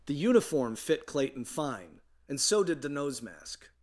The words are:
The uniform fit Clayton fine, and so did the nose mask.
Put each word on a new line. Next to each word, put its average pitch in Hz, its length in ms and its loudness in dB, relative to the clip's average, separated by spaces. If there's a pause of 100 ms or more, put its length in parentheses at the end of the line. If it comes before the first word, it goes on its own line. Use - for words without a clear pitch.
The 143 80 -2
uniform 147 600 4
fit - 300 -2
Clayton 135 380 -2
fine, 107 560 -8 (300)
and 139 100 -6
so 208 240 4
did 165 180 0
the 143 80 -6
nose 143 320 -4
mask. 87 480 -16 (140)